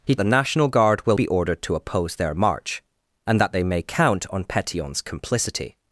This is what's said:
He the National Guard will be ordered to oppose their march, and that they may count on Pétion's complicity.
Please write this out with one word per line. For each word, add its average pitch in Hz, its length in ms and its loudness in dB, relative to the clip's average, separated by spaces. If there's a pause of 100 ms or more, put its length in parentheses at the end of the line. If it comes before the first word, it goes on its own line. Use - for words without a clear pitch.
He 135 140 2
the 98 80 -2
National 135 440 2
Guard 110 380 4
will 107 120 4
be - 120 2
ordered 87 360 0
to 87 120 -2
oppose 85 400 -4
their 78 200 -2
march, 92 480 -2 (440)
and 110 140 4
that 104 120 2
they 92 100 2
may 90 200 0
count 120 480 0
on 95 140 -4
Pétion's 80 560 -4
complicity. - 760 -6 (160)